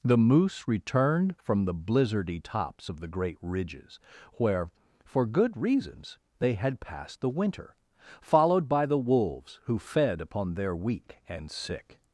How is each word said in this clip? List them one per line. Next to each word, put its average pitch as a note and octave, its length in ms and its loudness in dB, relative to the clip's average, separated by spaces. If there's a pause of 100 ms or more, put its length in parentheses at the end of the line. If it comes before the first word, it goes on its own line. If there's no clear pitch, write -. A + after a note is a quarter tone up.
The B2 140 6
moose C#3 500 4
returned D3 680 0
from G2+ 280 0
the F2+ 80 -2
blizzardy F#2+ 680 0
tops - 500 -6
of D#2 120 -10
the E2 80 -10
great F2 340 -4
ridges, F2 580 -6 (340)
where F#2 360 0 (340)
for B2+ 220 0
good G3 300 0
reasons C3 640 -4 (200)
they B2 160 0
had C3 260 -4
passed - 400 -14
the C3 80 -2
winter, F3+ 480 -4 (460)
followed E3 460 4
by C#3+ 180 2
the C#3+ 120 2
wolves A#2 680 0
who A#2 140 -2
fed G#2 440 0
upon F2+ 320 -4
their F#2+ 200 -2
weak F#2+ 440 -6 (100)
and D#2 220 -10
sick. - 500 -12 (140)